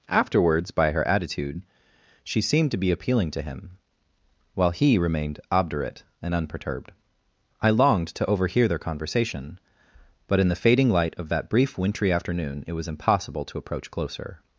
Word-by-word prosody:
Afterwards 85 +2 +3
by 80 -1 +3
her 75 0 -1
attitude 70 +4 -1 0.6
she 110 - -1
seemed 150 +7 +3
to - - -2
be 90 -1 +1
appealing 95 -2 0
to 70 - -5
him, 90 +6 -12 0.8
while 90 -2 +3
he 125 +6 +4
remained 75 -3 -2
obdurate 85 -6 -1 0.2
and 85 0 -4
unperturbed. 80 -3 -5 0.7
I 110 - +5
longed 110 - +4
to - - -3
overhear 105 +4 +2
their - - -1
conversation, 80 - -4 0.7
but 100 -1 +3
in 95 - +4
the 90 - +1
fading 125 +4 +5
light 85 -5 +1
of 85 -3 -8
that - - -2
brief 130 +2 +2
wintry 100 +1 0
afternoon 85 -5 -3
it 85 - -6
was 80 +1 -5
impossible 75 -1 -1
to - - -9
approach - - -8
closer. - - -7
90 Hz, 160 wpm, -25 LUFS, 80-105 Hz, 0.8 s, I